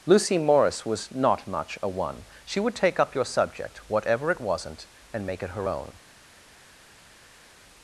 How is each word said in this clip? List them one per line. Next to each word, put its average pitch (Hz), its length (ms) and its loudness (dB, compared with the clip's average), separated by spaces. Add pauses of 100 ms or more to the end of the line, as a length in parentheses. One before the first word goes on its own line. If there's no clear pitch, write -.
Lucy 185 320 6
Morris 147 440 4
was 110 300 -4
not 131 340 2
much 85 360 -6
a 104 40 -2
one. 85 360 -4 (200)
She - 160 -6
would 226 140 -2
take - 260 0
up 147 140 2
your 127 120 0
subject, - 640 -4
whatever 117 440 0
it 175 100 -2
wasn't, 82 460 -6 (260)
and 104 120 -4
make 92 180 -6
it 90 80 -8
her 95 180 -4
own. 80 240 -6 (1900)